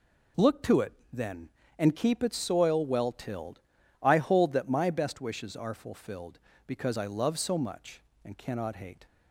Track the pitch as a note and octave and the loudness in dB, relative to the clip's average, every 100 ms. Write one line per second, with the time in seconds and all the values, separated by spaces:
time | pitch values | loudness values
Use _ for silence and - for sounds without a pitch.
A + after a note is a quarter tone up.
0 | _ _ _ - B3 D4 - F3 G#2 _ | _ _ _ 4 4 4 2 4 2 _
1 | _ A#2+ A2 F2 E2 _ _ - D#3 D3+ | _ -6 -6 -8 -14 _ _ 2 2 4
2 | A#3 A#3+ A#3+ - - F3 E3+ D#3 D3 B2 | 0 2 -2 -4 -2 2 4 2 0 0
3 | A#2+ - - F#2+ D#2+ - _ _ _ _ | 0 -6 -10 -8 -10 -16 _ _ _ _
4 | C3 D#3 C#3 F#3+ E3+ C3+ C3+ C3 F3+ D#3+ | 4 4 6 4 4 2 0 0 0 0
5 | C#3+ - B2 - G#2 - A2+ A2 A#2 A2+ | -4 -4 -8 -6 -10 -8 -8 -8 -12 -14
6 | - F#2 F2 - _ _ - C3 C3 A2+ | -12 -10 -12 -16 _ _ -12 -4 -2 -2
7 | G2+ G2+ C3+ D#3+ - F3 A2+ E2+ - - | -4 -2 -2 -2 -2 -2 -4 -8 -16 -20
8 | _ _ - G2 - A#2+ A2 F#2+ F#2+ - | _ _ -16 -12 -6 -4 -4 -8 -14 -16
9 | - _ _ | -20 _ _